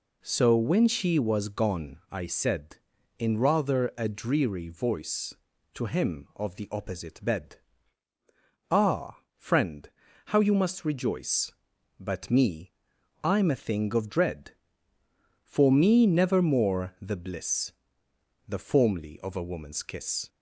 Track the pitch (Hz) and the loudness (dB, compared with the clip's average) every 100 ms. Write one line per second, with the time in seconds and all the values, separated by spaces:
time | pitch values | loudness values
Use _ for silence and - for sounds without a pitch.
0 | _ _ - - 123 117 117 190 233 - | _ _ -10 2 4 4 4 4 4 2
1 | 180 165 110 107 104 101 110 90 73 69 | 2 2 2 0 -2 0 0 0 -6 -12
2 | _ 95 87 - 131 87 76 - _ _ | _ -8 -6 -4 -2 -2 -6 -20 _ _
3 | _ _ 113 110 131 160 139 131 123 - | _ _ -2 0 2 0 0 0 -2 -4
4 | 113 104 113 147 127 92 85 85 120 90 | -6 -4 -2 0 0 -2 -8 -4 -2 -2
5 | - - - - _ _ _ - 113 151 | -6 -8 -10 -16 _ _ _ -8 -4 -2
6 | 131 76 - - 104 95 104 104 - 90 | -2 -4 -12 -8 -8 -8 -8 -8 -8 -10
7 | 82 - 104 101 73 - _ _ _ _ | -10 -8 -4 -4 -6 -20 _ _ _ _
8 | _ _ _ _ _ _ _ 190 202 101 | _ _ _ _ _ _ _ 2 2 0
9 | - - _ _ - 165 95 73 - _ | -6 -16 _ _ 0 2 2 -6 -18 _
10 | _ _ - 214 208 196 185 - 156 139 | _ _ 0 2 2 2 0 -4 -6 -2
11 | 120 71 67 - - _ _ _ _ _ | -4 -4 -4 -4 -6 _ _ _ _ _
12 | 98 95 - 123 120 80 85 _ _ _ | -6 -6 0 2 2 -2 -14 _ _ _
13 | _ _ 156 208 190 131 - 104 107 113 | _ _ 0 2 2 0 -2 -2 0 -2
14 | 107 160 170 73 - _ _ _ _ _ | -2 0 0 -2 -14 _ _ _ _ _
15 | _ _ _ _ _ - 139 135 185 233 | _ _ _ _ _ 4 6 6 6 6
16 | 226 170 185 190 175 135 104 92 92 _ | 6 4 4 2 2 2 2 0 -4 _
17 | 98 98 90 87 - - - _ _ _ | -8 -6 -6 -8 -6 -6 -6 _ _ _
18 | _ _ _ _ - 98 - 143 117 92 | _ _ _ _ -10 -10 0 2 2 0
19 | 76 76 95 92 87 87 73 73 - 82 | -8 -10 -8 -8 -6 -8 -8 -12 -10 -12
20 | - - - _ | -8 -8 -10 _